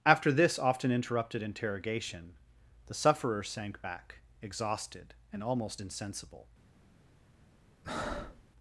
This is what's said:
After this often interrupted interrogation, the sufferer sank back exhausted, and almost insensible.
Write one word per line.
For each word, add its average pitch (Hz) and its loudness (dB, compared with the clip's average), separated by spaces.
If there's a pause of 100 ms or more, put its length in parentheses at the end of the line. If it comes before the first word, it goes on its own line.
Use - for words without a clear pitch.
After 156 8
this 160 4
often 127 2
interrupted 120 0
interrogation, 101 -6 (560)
the - -10
sufferer 123 4
sank 101 -8
back - -10 (220)
exhausted, 104 -6 (180)
and 101 -6
almost 117 -2
insensible. 95 -10 (2000)